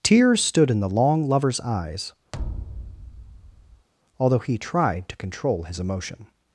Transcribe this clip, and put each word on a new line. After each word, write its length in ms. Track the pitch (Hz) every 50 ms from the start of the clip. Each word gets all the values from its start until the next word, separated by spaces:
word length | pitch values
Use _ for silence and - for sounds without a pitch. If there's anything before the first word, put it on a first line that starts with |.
| -
Tears 380 | - 208 233 247 247 240 214
stood 300 | - - - 170 156 131
in 100 | 117 104
the 80 | 101 95
long 400 | 95 110 127 143 156 156 156 135
lover's 320 | 135 139 139 135 120 -
eyes, 540 | - 120 113 95 82 78 80 - - - _ _ _ _ - - - - - - - - - - - - - - - - - - - - - - - - - - - _ - _ _ _ _ _ _ _ _ _
although 220 | 131 127 127 117
he 180 | - - 123 104
tried 480 | - - - 175 165 117 82 90 92
to 80 | - -
control 480 | - - 92 - - - 139 110 82
his 160 | 82 80 87 87
emotion. 480 | 90 92 95 92 - - - - 107 _ _ _ _ _